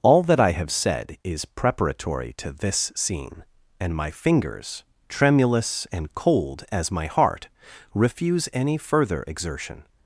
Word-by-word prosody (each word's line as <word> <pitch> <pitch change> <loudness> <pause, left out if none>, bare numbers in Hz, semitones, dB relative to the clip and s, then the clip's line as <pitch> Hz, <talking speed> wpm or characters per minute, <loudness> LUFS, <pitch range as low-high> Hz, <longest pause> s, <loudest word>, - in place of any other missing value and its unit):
All 180 - +9
that 170 -2 +4
I - - +7
have 85 -3 -5
said 75 - -1
is 85 -5 -5
preparatory 60 -2 -2
to - - -8
this 95 +8 -1
scene, - - -3 0.4
and 85 -2 -3
my 75 -1 -3
fingers, 145 - -1 0.2
tremulous 130 -5 +3
and 80 -5 -7
cold 70 0 +1
as 80 0 -1
my 85 -4 -4
heart, 80 - +1 0.4
refuse 160 +10 +1
any 140 +5 0
further 145 - 0
exertion. - - -8
95 Hz, 135 wpm, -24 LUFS, -, 0.4 s, All